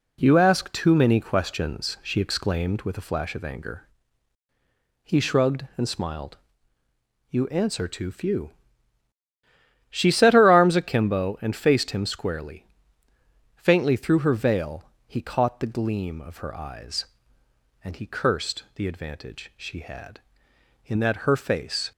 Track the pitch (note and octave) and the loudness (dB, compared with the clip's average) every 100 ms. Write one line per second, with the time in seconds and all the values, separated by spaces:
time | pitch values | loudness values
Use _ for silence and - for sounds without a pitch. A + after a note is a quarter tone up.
0 | _ _ C3 D#3+ F#3 F#3 - - E3+ E3 | _ _ 4 6 6 2 -4 0 4 6
1 | B2 A2+ - F#2+ - - D#2+ - - - | 6 4 2 -2 -2 -4 -6 -4 -8 -10
2 | - - F#2+ - G#2 E2+ F2 G#2 G2 F#2 | -6 -4 -2 -4 -2 -2 -2 -4 -6 -8
3 | - E2 D#2 - D#2 B1 - A#1 _ _ | -6 -6 -6 -8 -10 -10 -12 -14 _ _
4 | _ _ _ _ _ _ _ _ _ _ | _ _ _ _ _ _ _ _ _ _
5 | _ D3+ - C3+ C3 C3+ C#3 - A#2+ - | _ 0 2 2 2 0 -8 -6 -6 -4
6 | E2+ D2+ D2 - _ _ _ _ _ _ | -6 -8 -12 -16 _ _ _ _ _ _
7 | _ _ _ B2 C3 D#3 G#3+ - F2+ - | _ _ _ -4 -2 0 -2 -2 -6 -6
8 | F2+ - F3+ E3+ D2 _ _ _ _ _ | -10 -6 -4 -4 -6 _ _ _ _ _
9 | _ _ _ _ _ _ _ _ _ - | _ _ _ _ _ _ _ _ _ 0
10 | F3+ E3+ A3+ A#3 G#3 F3 F3+ E3+ - A#2 | 0 6 6 8 8 8 6 2 0 0
11 | G#2+ G2 F#2 G#2 A2 - D3+ C3+ - G2+ | 2 0 -2 -4 -6 0 2 2 0 -4
12 | G2+ - F#2+ D#2+ D2+ D#2 _ _ _ _ | -6 -4 -6 -6 -10 -16 _ _ _ _
13 | _ _ _ _ _ _ - F3 C#3 B2 | _ _ _ _ _ _ 4 4 4 0
14 | - D#3 D3 A#2 B2 G2+ D#2+ D#2 - _ | 2 2 2 2 2 0 -2 -10 -18 _
15 | _ B2 - - B2 - A#2 A#2 A2 G#2 | _ -10 -4 0 0 -2 -6 -4 -2 -2
16 | F2+ D#2+ D#2 - E2+ - D2 A1+ A#1 B1+ | -4 -8 -12 -12 -12 -10 -12 -14 -10 -10
17 | - _ _ _ _ _ _ _ F#2 E2+ | -10 _ _ _ _ _ _ _ -12 -10
18 | G#2 - C3+ F2 - - - - F#2+ E2 | -10 -2 -2 0 -6 -10 -14 -6 -6 -6
19 | D#2+ D2 - G#1 - _ - A#2+ - - | -12 -12 -14 -16 -20 _ -12 -12 -12 -16
20 | G2 G#2+ _ _ _ _ _ _ _ G#2+ | -16 -20 _ _ _ _ _ _ _ 0
21 | A2+ A2 - C#3 - F2+ B1+ - - | 0 0 0 0 0 -4 -2 -6 -6